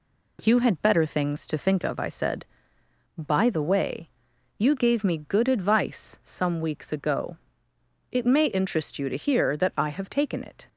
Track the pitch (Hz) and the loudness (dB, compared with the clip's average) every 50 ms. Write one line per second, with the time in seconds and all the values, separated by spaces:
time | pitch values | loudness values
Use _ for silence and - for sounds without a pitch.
0 | _ _ _ _ _ _ _ - - 220 233 247 240 247 180 - - 214 214 170 | _ _ _ _ _ _ _ -2 2 4 4 6 4 2 0 2 2 4 4 4
1 | 160 156 - 147 143 147 147 147 - - - 147 - 196 196 180 - 127 127 - | 2 2 0 0 0 0 -2 -4 -4 -4 -4 0 2 0 0 2 0 -4 -4 -4
2 | - - - - - - - - - _ _ _ _ _ _ _ _ _ _ _ | -6 -6 -4 -4 -4 -2 -4 -6 -10 _ _ _ _ _ _ _ _ _ _ _
3 | _ _ _ - 151 - 151 151 214 247 190 160 147 156 196 190 151 67 - - | _ _ _ -12 -4 0 0 2 2 2 0 0 0 2 2 0 0 -2 -4 -10
4 | 165 _ _ _ _ _ _ _ _ _ _ _ 202 269 302 - 240 240 240 220 | -12 _ _ _ _ _ _ _ _ _ _ _ 2 2 2 2 2 2 2 2
5 | - 185 170 156 151 _ - 208 240 254 262 208 175 196 214 208 143 - - - | 0 -2 -2 -2 -4 _ 0 0 2 2 0 0 2 2 2 2 2 -2 -6 -10
6 | - - - _ _ - - - 185 180 170 165 160 160 151 _ - - 156 143 | -14 -14 -16 _ _ -16 -4 -2 0 0 0 0 -2 -2 -4 _ -6 -6 -6 -4
7 | - 151 143 135 - - 165 _ _ _ _ _ _ _ _ _ _ _ _ _ | -2 -2 -2 -2 -4 -6 -10 _ _ _ _ _ _ _ _ _ _ _ _ _
8 | _ _ - 254 - 240 254 302 311 254 - 190 190 185 - 160 151 - - - | _ _ -4 0 2 4 4 4 2 2 2 0 -2 0 -2 -4 -4 -4 -6 -4
9 | 139 135 - - - 285 277 202 143 131 147 151 185 185 _ - 156 147 143 - | -4 -4 -4 -2 0 0 2 2 2 2 2 0 0 0 _ 0 -2 -2 -2 -6
10 | 196 - - 277 294 - - 123 - - - - - _ _ | -8 -4 -2 -2 -2 -2 -4 -8 -8 -10 -14 -20 -20 _ _